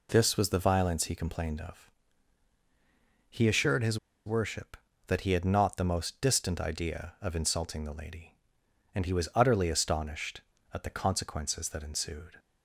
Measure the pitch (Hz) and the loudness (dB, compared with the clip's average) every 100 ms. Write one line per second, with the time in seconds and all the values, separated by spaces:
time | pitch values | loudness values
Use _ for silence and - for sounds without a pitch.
0 | _ 113 113 - 101 92 95 95 90 82 | _ 4 4 0 0 2 4 4 4 0
1 | - 85 82 - 82 78 85 - - _ | -2 -4 -4 -4 -4 -4 -8 -16 -20 _
2 | _ _ _ _ _ _ _ _ _ _ | _ _ _ _ _ _ _ _ _ _
3 | _ _ _ - 113 101 151 139 113 110 | _ _ _ 2 4 4 2 2 0 -2
4 | _ _ 104 113 104 - - - _ _ | _ _ -4 -2 -2 -6 -14 -20 _ _
5 | - 90 95 90 92 101 98 - 90 87 | -2 0 2 2 4 4 4 2 0 0
6 | - _ 135 - - 82 82 - 82 - | -2 _ 0 2 0 -2 -4 -4 -4 -6
7 | 87 - 101 82 80 82 82 80 76 73 | -10 -8 -4 -2 -2 -2 -4 -6 -8 -10
8 | 78 80 82 _ _ _ _ _ _ 104 | -12 -14 -18 _ _ _ _ _ _ -4
9 | 92 90 80 113 131 107 85 80 - 80 | 0 0 0 4 4 4 2 0 0 0
10 | 76 76 - - _ _ _ - - - | -2 -8 -12 -12 _ _ _ -10 -8 -2
11 | 95 92 - 85 76 - 85 78 76 76 | 0 0 -4 -6 -6 -6 -6 -8 -6 -6
12 | - 76 - - _ _ | -6 -10 -14 -20 _ _